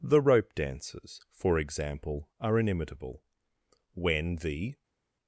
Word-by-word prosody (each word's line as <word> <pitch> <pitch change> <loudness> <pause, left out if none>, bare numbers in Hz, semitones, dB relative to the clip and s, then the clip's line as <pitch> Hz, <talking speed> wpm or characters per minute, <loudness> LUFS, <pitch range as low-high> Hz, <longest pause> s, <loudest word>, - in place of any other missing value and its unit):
The 150 -1 +7
rope 140 -6 +5
dancers, 70 -3 -7
for 85 -4 +1
example, 75 0 -5
are 110 0 +2
inimitable. 85 - -2 0.7
When 85 -1 0
the 80 - -5
80 Hz, 100 wpm, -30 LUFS, 75-105 Hz, 0.7 s, The